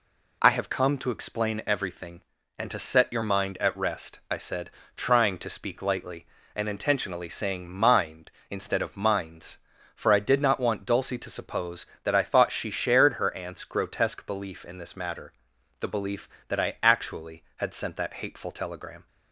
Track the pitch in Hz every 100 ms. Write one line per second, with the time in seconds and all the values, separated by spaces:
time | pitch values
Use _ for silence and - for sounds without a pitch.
0 | _ _ _ _ 123 117 - - 135 139
1 | 127 107 - 113 110 107 - 101 95 -
2 | 87 87 _ _ _ - 113 104 - 131
3 | 123 117 107 98 98 95 101 92 95 82
4 | - - _ - - 90 85 - - -
5 | - 120 110 92 - - 101 - 98 95
6 | 90 85 _ _ _ - 107 101 - 143
7 | 98 87 87 - 98 92 90 92 113 117
8 | 82 80 80 _ _ 98 - 95 90 98
9 | 107 101 82 82 - - _ _ - _
10 | 120 101 - 139 143 131 123 104 98 120
11 | 131 123 - - - 101 90 87 - -
12 | - 98 95 131 - - 113 - - 123
13 | 143 - 98 92 90 92 - 107 92 -
14 | 110 - - 98 98 90 - 90 85 -
15 | 90 85 73 _ _ _ _ _ 101 104
16 | 101 101 - - _ 98 92 - 117 117
17 | - 85 82 82 _ _ 98 - 98 85
18 | 87 - 104 - 90 - 90 82 85 82
19 | - _ _